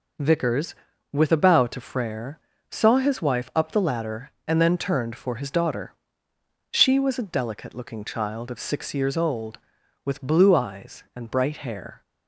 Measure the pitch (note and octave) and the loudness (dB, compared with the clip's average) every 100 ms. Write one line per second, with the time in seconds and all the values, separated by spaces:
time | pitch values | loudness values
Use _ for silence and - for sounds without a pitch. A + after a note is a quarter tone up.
0 | _ - C#3+ D#3+ B2 B2 E3+ - _ _ | _ -4 0 2 2 -2 -4 -12 _ _
1 | _ C#3+ D3+ D#3+ F#3 D#3+ A#2+ - - C3 | _ 0 2 4 6 6 4 -4 -8 -6
2 | A#2 G#2+ B2 D#3 _ _ _ - A3 B3+ | -4 -6 -8 -12 _ _ _ 2 4 6
3 | C4 C4 D3+ B2 - - D#3+ G#3+ F3+ A#2+ | 2 0 0 0 0 -2 0 0 0 0
4 | A2 A2 C3 _ - D#3+ E3 F3 - D3 | -4 -6 -10 _ -2 2 4 2 0 -2
5 | A#2 A2+ - A2+ C#3 E3+ E3+ B2 F#2+ _ | -2 -6 -6 -6 -2 -2 0 -4 -8 _
6 | _ _ _ _ _ _ _ - - C4+ | _ _ _ _ _ _ _ 0 2 4
7 | C4+ B3+ G3+ C#3 A#2+ G#2+ - - B2 A2 | 0 -2 -4 -4 -4 -6 -10 -12 -10 -10
8 | G#2 A#2+ G#2+ A2 A#2+ A#2+ - C#3+ - C#3+ | -8 -4 -4 -4 -8 -10 -6 -6 -4 -2
9 | C3+ C#3+ E3 A#2 A2 - _ _ _ _ | -2 0 -2 -2 -8 -12 _ _ _ _
10 | - C#3 C3 D#3+ G3+ D#3 G#2 F#2+ - - | -8 -6 0 6 6 6 2 -10 -16 -20
11 | _ - A#2 C3 C3+ D3 C3+ G2+ - - | _ -12 -4 0 0 -2 -8 -8 -10 -18
12 | _ _ | _ _